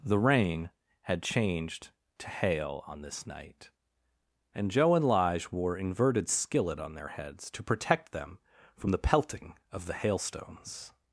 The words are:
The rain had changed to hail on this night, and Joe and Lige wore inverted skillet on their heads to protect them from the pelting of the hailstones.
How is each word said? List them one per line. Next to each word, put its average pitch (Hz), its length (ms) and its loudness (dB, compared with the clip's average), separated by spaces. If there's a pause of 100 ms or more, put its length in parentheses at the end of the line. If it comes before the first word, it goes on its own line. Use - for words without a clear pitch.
The 104 140 4
rain 101 540 4 (300)
had 87 200 -2
changed 87 680 -2 (280)
to - 100 -12
hail 76 600 -2
on 76 140 -12
this 71 260 -12
night, 73 420 -14 (840)
and 101 160 -2
Joe 156 240 6
and 160 100 4
Lige 90 460 4
wore 87 260 0
inverted 95 500 2
skillet 85 520 0
on 78 160 -8
their 73 140 -10
heads 73 440 -10
to - 120 -12
protect - 520 0
them 73 260 -8 (380)
from - 140 -2
the 92 100 2
pelting - 580 0 (140)
of 92 160 -10
the - 80 -6
hailstones. - 1000 -4 (180)